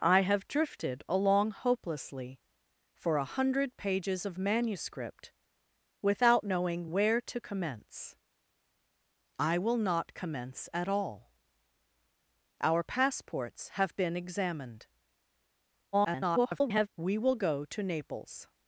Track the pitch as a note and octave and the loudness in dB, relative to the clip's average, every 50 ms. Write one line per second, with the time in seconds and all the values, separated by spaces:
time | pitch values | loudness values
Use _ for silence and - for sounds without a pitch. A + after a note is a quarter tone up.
0 | - F3 F#3 F#3+ F#3+ F#3+ G3+ G3 - - - D4 D#4+ - - - - C#3+ B2+ C#3 | 6 6 6 6 6 4 0 0 -2 -2 0 0 0 0 -4 -6 -4 -4 -4 -6
1 | - - F3 F#3+ G3+ G3 G3 G3+ G#3 A3 G3+ - - B3 B3 - - F3+ D#3 C#3+ | -2 -2 0 2 4 4 4 4 2 0 -4 -2 0 0 0 0 0 -6 -6 -6
2 | - - C#3+ C3 B2+ B2 C3+ _ _ _ _ _ _ _ _ _ _ _ _ _ | -6 -10 -8 -8 -8 -8 -10 _ _ _ _ _ _ _ _ _ _ _ _ _
3 | - E3+ D#3 D3 C3+ - - - C4 C4 B3+ C4+ C#4 B3+ _ - - G3+ F#3+ F#3+ | 0 2 2 2 0 0 0 2 2 4 4 2 0 0 _ -6 -2 0 0 0
4 | F3 G3 F#3 F3+ - G3+ F3 F3+ F#3+ G3 G#3+ A#3 A#3+ A3+ G#3 F3 - - - C3+ | 0 -2 -2 -2 -2 -6 -4 -2 0 0 2 2 0 0 -2 -4 -6 -10 -8 -6
5 | A#2+ G#2+ _ _ - - _ _ _ _ _ _ _ _ _ _ _ _ _ _ | -8 -8 _ _ -20 -20 _ _ _ _ _ _ _ _ _ _ _ _ _ _
6 | - G3+ G3+ - B3 A#3+ A#3+ A3+ - G3+ F#3+ F3+ F3+ F3 E3+ F3 E3+ D#3+ D#3+ G3 | 2 2 4 6 6 6 6 6 4 0 0 0 0 0 -2 -2 -4 -2 0 2
7 | G#3 G#3+ A3+ A#3+ - - - B3 - - G#3 F#3+ F3+ D3+ B2 G#2 - _ - - | 2 2 2 0 -2 -4 -8 -8 -6 -4 -4 -4 -2 -4 -4 -8 -12 _ -16 -16
8 | - - - _ _ _ _ _ _ _ _ _ _ _ _ _ _ _ _ _ | -16 -16 -18 _ _ _ _ _ _ _ _ _ _ _ _ _ _ _ _ _
9 | _ _ _ _ _ _ _ - C#3+ D#3+ E3+ F3 F#3+ A3+ A#3+ A#3 G#3+ G3 F3 E3 | _ _ _ _ _ _ _ -2 0 2 2 2 2 2 0 2 2 2 2 0
10 | - - _ - F#3+ E3 D3+ C3 A#2+ C3 - - - - - F3 F3 G3 G3 G3+ | -2 -4 _ -8 -6 -4 -4 -4 -6 -6 -10 -12 -14 -6 -4 -4 -2 0 0 -2
11 | G3 C#3 G#2 G#2 A#2 _ _ _ _ _ _ _ _ _ _ _ _ _ _ _ | -2 -4 -8 -12 -18 _ _ _ _ _ _ _ _ _ _ _ _ _ _ _
12 | _ _ _ _ _ _ _ _ _ _ _ _ - D#3 E3 E3+ E3 - - A#3 | _ _ _ _ _ _ _ _ _ _ _ _ 0 2 2 2 0 -2 0 0
13 | C4 C#4 - - - - - C#3+ A#2+ A#2 _ - - - - F#3+ G3 F#3 _ - | 0 0 0 -6 -10 -6 -6 -6 -6 -6 _ -14 -16 -10 -2 -2 -2 -2 _ -2
14 | F#3 E3+ E3+ F3+ F3 F3 E3+ G3+ F#3+ F3+ E3 D3+ C3+ A#2+ A2+ A2 - _ _ _ | -2 0 0 -4 -6 -4 -4 -2 -2 -2 -2 -4 -8 -10 -12 -16 -18 _ _ _
15 | _ _ _ _ _ _ _ _ _ _ _ _ _ _ _ _ _ _ - G3+ | _ _ _ _ _ _ _ _ _ _ _ _ _ _ _ _ _ _ 2 2
16 | G#3 F3 E3+ C3 F#3+ F3 E3+ A#3+ B3 - - - C#4+ A#3+ G3+ G#3+ G#3+ - _ - | 2 2 0 0 0 2 4 2 2 2 2 0 0 2 2 0 0 0 _ -4
17 | E3 F#3 G3+ G#3+ A3+ C4 C4 A3 G#3 E3+ D3 C#3 D3 - - - G3 F#3 E3+ D#3 | -2 -2 -2 2 2 0 2 2 0 0 0 0 -4 -6 -6 -4 -4 -2 -2 -4
18 | C#3+ _ C3+ A2+ - - - - - _ _ _ _ | -4 _ -10 -10 -10 -12 -16 -18 -18 _ _ _ _